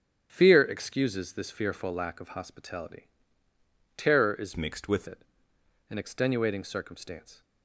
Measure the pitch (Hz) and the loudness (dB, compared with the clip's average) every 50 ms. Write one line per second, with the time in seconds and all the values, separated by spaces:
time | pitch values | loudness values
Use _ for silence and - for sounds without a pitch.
0 | _ _ _ _ _ _ - - 175 190 180 147 131 - 107 - - - - 135 | _ _ _ _ _ _ 2 6 8 10 10 10 8 4 -2 -8 -8 -6 -2 -2
1 | 135 120 98 95 90 - - - 95 - - - 110 101 92 - - 92 87 90 | -2 -2 -2 -4 -8 -8 -8 -10 -10 -10 -6 -4 -4 -4 -4 -4 -6 -6 -4 -4
2 | 90 85 - - 85 - - 95 90 - _ - - - 95 87 80 85 - - | -6 -6 -8 -12 -18 -12 -10 -10 -10 -12 _ -18 -14 -12 -10 -10 -10 -12 -14 -20
3 | _ _ _ _ _ _ _ _ _ _ _ _ _ _ _ _ _ _ _ - | _ _ _ _ _ _ _ _ _ _ _ _ _ _ _ _ _ _ _ -2
4 | - 151 151 139 113 104 101 - 104 95 - 87 78 78 - - - - 101 92 | 2 4 4 4 4 2 0 -4 -8 -8 -6 -6 -6 -4 -6 -10 0 0 0 0
5 | - - - _ _ _ _ _ _ _ _ _ _ _ _ _ _ _ 107 104 | 0 -8 -16 _ _ _ _ _ _ _ _ _ _ _ _ _ _ _ -10 -8
6 | 98 - - - 127 131 127 117 113 110 101 98 95 - - 98 - - 85 - | -8 -10 -4 -2 0 0 2 2 0 0 0 -2 -8 -6 -8 -8 -8 -8 -16 -16
7 | - - 87 76 _ - - _ _ _ _ _ | -14 -14 -14 -14 _ -20 -20 _ _ _ _ _